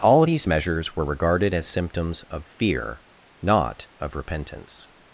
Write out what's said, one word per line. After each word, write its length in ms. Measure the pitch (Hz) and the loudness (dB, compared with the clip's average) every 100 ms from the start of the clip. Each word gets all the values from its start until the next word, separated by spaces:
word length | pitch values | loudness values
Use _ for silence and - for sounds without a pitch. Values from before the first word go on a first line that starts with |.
All 220 | 104 143 | 6 6
of 40 | |
these 220 | 160 160 | 4 2
measures 500 | 95 78 87 82 80 | 2 2 0 -2 -2
were 100 | - | -2
regarded 500 | 73 73 85 87 101 | -2 0 2 2 2
as 120 | 90 80 | 2 2
symptoms 540 | 95 87 - 85 82 | 0 0 -4 -2 -4
of 220 | - 78 | -6 -12
fear, 560 | - - 110 67 55 57 - - - - | -12 -2 0 0 -4 -12 -18 -20 -20 -6
not 460 | 90 104 62 - - - | 2 2 2 -6 -16 -10
of 160 | 71 71 | -8 -8
repentance. 720 | - 78 71 62 62 - - - - | -8 -6 -6 -10 -8 -8 -8 -18 -20